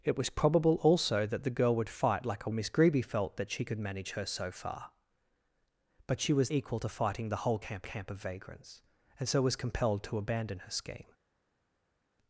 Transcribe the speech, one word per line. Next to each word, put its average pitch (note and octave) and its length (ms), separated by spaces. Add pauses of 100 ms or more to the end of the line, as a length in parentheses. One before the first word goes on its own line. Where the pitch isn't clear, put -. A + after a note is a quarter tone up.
It C3+ 140
was C3 120
probable D#3+ 520
also E3+ 460
that A2 160
the C3+ 60
girl A#2+ 260
would A2+ 140
fight - 360
like A#2 200
a - 60
Miss A2 180
Greeby D#3 320
felt G#2 340
that G2+ 140
she - 140
could A2 140
manage G2 340
her G2+ 140
so F#2 240
far. - 420 (1160)
But B2+ 120
she - 140
was C3+ 180
equal C3 280
to A2+ 100
fighting A2 400
the G2+ 140
whole A2+ 160
camp G2+ 300
camp - 300
of G2 120
vagrants, F#2 600 (360)
and A#2+ 100
so C#3 140
was B2+ 140
compelled A2 480
to A2+ 140
abandon G#2+ 420
her - 100
scheme. - 380 (1200)